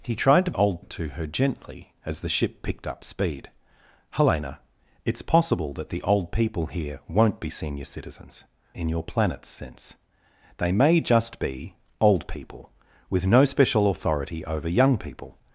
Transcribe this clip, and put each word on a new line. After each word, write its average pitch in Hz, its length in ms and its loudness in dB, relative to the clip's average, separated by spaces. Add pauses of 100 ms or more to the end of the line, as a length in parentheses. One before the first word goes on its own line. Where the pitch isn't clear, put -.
He 117 120 -4
tried 156 300 4
to 170 60 -2
old 98 300 2
it - 120 -18
to 80 180 -4
her 78 180 -4
gently 78 640 -4 (120)
as - 160 -4
the 85 80 -4
ship - 340 -2
picked - 240 -6
up - 180 -8
speed. 78 460 -4 (600)
"Helena, 78 480 0 (460)
it's 113 160 -2
possible 85 520 0
that 80 180 -8
the 87 100 -4
old 95 300 0
people 110 360 -2
here 76 400 -6
won't 107 320 2
be 78 120 -6
Senior 71 340 -6
Citizens, - 600 -12 (280)
in 82 160 -4
your 82 140 -2
planet's 95 460 -2
sense. - 480 -10 (600)
They 87 140 0
may 143 280 4
just 117 400 0
be 69 380 -6 (240)
old 104 260 4
people, - 440 -10 (400)
with 92 160 2
no 123 180 8
special 110 460 4
authority 80 560 -2
over 78 200 -4
young 120 300 4
people. - 400 -12 (180)